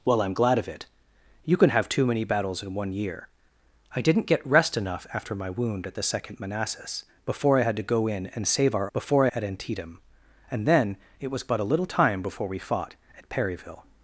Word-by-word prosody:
"Well, 120 -4 +4
I'm 95 -1 -2
glad 125 +5 +4
of 115 - -1
it. - - -11 0.6
You 175 +3 +3
can - - +8
have 110 -3 +2
too 135 -2 +2
many 115 -2 +1
battles 100 -4 -2
in 95 -1 -8
one 100 -1 -4
year. 95 -3 -6 0.7
I 125 - 0
didn't 160 - +3
get 165 -2 +2
rest 155 +4 +5
enough 95 -6 -4
after 110 - -5
my 95 -1 -6
wound 105 -3 -3
at 95 - -9
the - - -7
Second - - -2
Manassas 105 +3 -5 0.2
before 140 -2 +3
I - - +4
had 115 -2 0
to 110 - -4
go 110 +2 +1
in 95 -4 -4
and 105 -1 -6
save 135 +4 +4
our 100 -2 -1
before 140 -2 +3
at 120 -3 -3
Antietam, 95 -3 -7 0.5
and 105 - -4
then 130 -12 +4 0.2
it 135 - -5
was 130 -1 -5
but 115 - -1
a 100 - -2
little 165 +5 +2
time 95 - +3
before 100 - -5
we 95 0 -5
fought - - -4 0.2
at - - -21
Perryville. 90 -3 -5
110 Hz, 220 wpm, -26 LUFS, 95-130 Hz, 0.7 s, can